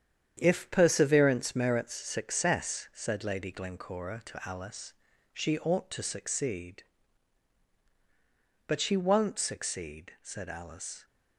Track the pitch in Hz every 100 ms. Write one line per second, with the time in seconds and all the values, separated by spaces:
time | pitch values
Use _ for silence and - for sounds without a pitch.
0 | _ _ _ - 170 175 - - 170 -
1 | 143 147 139 123 - 127 123 120 - -
2 | - - - - 175 113 - - - -
3 | - 104 104 98 95 92 92 92 - 90
4 | 90 113 - - - 92 98 - - _
5 | _ _ _ - - 156 160 180 - -
6 | - 101 - - 139 92 87 92 _ _
7 | _ _ _ _ _ _ _ _ _ _
8 | _ _ _ _ _ _ - 151 - 196
9 | 180 208 208 - - 101 - - 80 78
10 | 87 - - - 87 82 85 82 - -
11 | - _ _